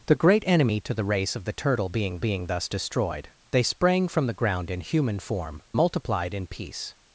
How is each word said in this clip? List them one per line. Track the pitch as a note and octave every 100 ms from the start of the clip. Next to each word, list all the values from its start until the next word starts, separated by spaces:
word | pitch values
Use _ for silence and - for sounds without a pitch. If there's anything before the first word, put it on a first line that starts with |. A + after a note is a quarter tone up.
| -
The |
great | C#3+ E3 G#3+
enemy | F#3 F3 B2+ G#2+
to | -
the | G#2+
race | G2+ G2+ F#2+
of | A2+
the | F#2+
turtle | - D3 A#2 F#2
being | A2 G2 F2+
being | A2 G2 F2+
thus | F2 -
destroyed, | G2 - C3+ F#2+ D2+ - _ _
they | B2+
sprang | A#2+ - F3+ F#3 F#3
from | - B2+
the |
ground | G#2 A2 F#2 F2
in | F2+
human | - D#3+ C3 G2+
form, | - G#2 D#2 D2+ _
multiplied | - F3 - - F#2+ F2+
in | G2+ F#2
peace. | - F#2+ - - - _